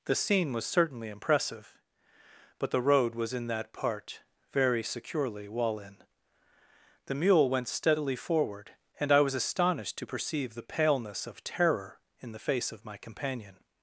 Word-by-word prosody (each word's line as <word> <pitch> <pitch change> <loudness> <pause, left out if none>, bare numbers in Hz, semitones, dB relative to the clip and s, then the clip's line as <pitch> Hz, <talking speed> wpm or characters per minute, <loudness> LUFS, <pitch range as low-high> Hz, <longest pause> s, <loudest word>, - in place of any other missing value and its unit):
The - - +2
scene 190 - +3
was 115 -2 -2
certainly 135 - +1
impressive; 105 -1 -1 0.8
but - - -3
the 130 - +2
road 130 -3 +4
was 115 +1 -3
in 120 -1 -4
that 110 -1 -4
part - - -5 0.3
very 130 -4 +3
securely 115 -2 -4
wall 110 0 -1
in; 100 -1 -15 1.1
the 135 - -3
mule 160 -2 +6
went 130 -1 0
steadily 150 -2 +1
forward; 125 - -2 0.3
and 145 0 0
I 145 0 +9
was 135 -2 +2
astonished 165 - 0
to - - -6
perceive 135 -7 -3
the 120 0 -9
paleness 130 -8 0
of - - -13
terror - - 0 0.2
in 120 - -10
the 110 - -11
face 125 +3 -1
of 110 - -15
my 105 -1 -10
companion. 115 -3 -7
125 Hz, 160 wpm, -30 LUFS, 110-145 Hz, 1.1 s, I